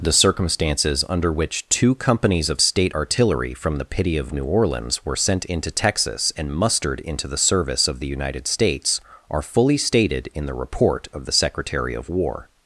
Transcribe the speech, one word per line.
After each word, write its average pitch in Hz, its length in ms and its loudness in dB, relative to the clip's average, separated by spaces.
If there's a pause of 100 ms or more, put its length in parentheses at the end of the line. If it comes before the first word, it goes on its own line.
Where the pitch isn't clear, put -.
The 80 80 2
circumstances 80 960 2
under 85 220 2
which 78 380 -2
two 123 240 4
companies 98 560 2
of 73 100 -2
State - 340 2
artillery 76 600 0
from 76 260 -2
the 67 120 -8
pity 87 240 0
of 71 160 -2
New 69 140 -4
Orleans 69 600 0
were 71 120 -2
sent 92 260 0
into 82 280 -4
Texas - 680 0
and 73 180 -4
mustered 80 460 0
into 76 260 -6
the 69 100 -6
service 71 520 2
of 67 100 -6
the 71 80 -4
United 67 400 -4
States - 540 0 (280)
are - 120 0
fully 131 340 4
stated 92 580 0
in 76 120 -4
the 67 80 -6
report 64 580 0
of 67 140 -10
the 64 80 -4
Secretary 64 600 -2
of 58 160 -8
War. 85 420 -4 (160)